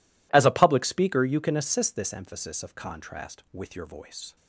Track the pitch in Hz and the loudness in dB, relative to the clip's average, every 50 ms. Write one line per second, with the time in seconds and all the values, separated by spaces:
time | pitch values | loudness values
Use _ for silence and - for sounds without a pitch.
0 | _ _ _ _ _ _ - 143 131 135 - - 180 165 147 127 - - - - | _ _ _ _ _ _ 6 6 6 6 6 6 6 6 6 2 0 -2 0 0
1 | 185 185 - 135 127 131 143 156 156 165 151 151 143 - - 247 240 - _ - | 0 2 2 0 0 2 0 -2 -2 0 -2 -2 -2 -2 -2 -2 -2 -2 _ -6
2 | 98 - - 101 92 - 90 - - 80 78 - - 90 _ - - - - 78 | -6 -6 -8 -10 -12 -12 -14 -12 -12 -10 -10 -10 -12 -12 _ -12 -10 -10 -10 -12
3 | - - 87 78 71 71 - - _ _ - 92 95 - - 90 82 - - 76 | -14 -14 -12 -12 -12 -14 -16 -20 _ _ -12 -12 -12 -10 -10 -12 -12 -12 -14 -18
4 | - - - - - - _ _ _ | -18 -16 -16 -18 -18 -18 _ _ _